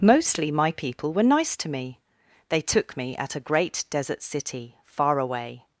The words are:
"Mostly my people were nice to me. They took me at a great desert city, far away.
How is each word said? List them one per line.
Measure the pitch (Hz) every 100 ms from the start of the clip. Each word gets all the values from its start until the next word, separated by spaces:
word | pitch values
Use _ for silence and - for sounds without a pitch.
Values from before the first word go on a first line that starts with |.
"Mostly | 196 277 320 - 151
my | 151 156
people | 165 135 - 151
were | 170
nice | 240 294 320 -
to | 165
me. | 135 127 127 _ _ _ _ _
They | 160
took | - 214 - -
me | 127 -
at | 139
a | 147
great | 127 156 180 - -
desert | 147 135 -
city, | - 147 - 131 120 _
far | _ - 143 143
away. | 127 123 120 123 _ _